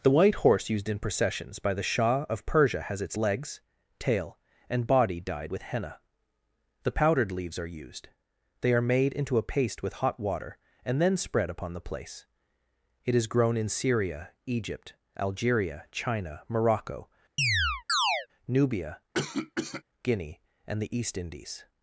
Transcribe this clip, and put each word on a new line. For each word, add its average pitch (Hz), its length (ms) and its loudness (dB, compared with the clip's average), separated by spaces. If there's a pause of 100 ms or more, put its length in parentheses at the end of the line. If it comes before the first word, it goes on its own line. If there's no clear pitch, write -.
The 135 80 6
white 185 240 6
horse 110 340 4
used 107 200 -2
in 104 80 -2
processions - 640 -4
by 98 160 0
the 95 80 -4
Shah 127 440 0
of - 200 -6
Persia 135 360 2
has 101 180 -6
its 98 180 -4
legs, 110 440 -2 (380)
tail, 95 400 -2 (300)
and 120 180 -2
body 117 320 4
dyed 80 320 -6
with 92 140 -4
henna. 98 380 -8 (840)
The 127 80 0
powdered 143 400 2
leaves 90 260 -6
are 85 100 -6
used: 76 420 -14 (520)
they 123 140 4
are 120 160 2
made 135 240 2
into 131 240 0
a 107 40 2
paste - 380 -2
with 95 140 -4
hot - 240 -2
water, 92 400 -4 (260)
and 131 160 0
then 185 160 4
spread 98 320 0
upon 87 240 -6
the 87 80 -8
place. - 460 -10 (800)
It 123 80 2
is 117 120 4
grown 117 300 4
in 107 120 -2
Syria, 95 640 -2 (120)
Egypt, 117 480 -6 (260)
Algeria, 98 720 0
China, 95 560 -4
Morocco, 113 640 0 (1400)
Nubia, 120 500 2 (1040)
Guinea, 95 380 -2 (260)
and 107 140 -4
the - 120 -4
East 120 240 -4
Indies. 85 480 -10 (180)